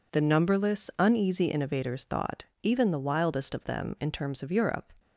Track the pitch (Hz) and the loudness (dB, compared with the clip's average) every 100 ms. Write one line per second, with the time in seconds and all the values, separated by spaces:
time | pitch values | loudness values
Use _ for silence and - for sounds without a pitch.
0 | _ 151 151 156 175 196 208 208 - - | _ 0 4 4 4 2 0 -2 -6 2
1 | 196 233 190 185 175 147 139 135 127 127 | 4 4 2 2 0 0 -2 -2 -4 -6
2 | - - - - - _ 208 247 226 151 | -4 -4 -4 -8 -16 _ 0 2 2 2
3 | 139 151 170 135 - - - 123 - - | 0 0 0 0 -4 -8 -4 -4 -6 -4
4 | 151 - 139 139 139 196 214 - _ - | -6 -4 -6 -6 -2 0 0 -4 _ -20
5 | _ | _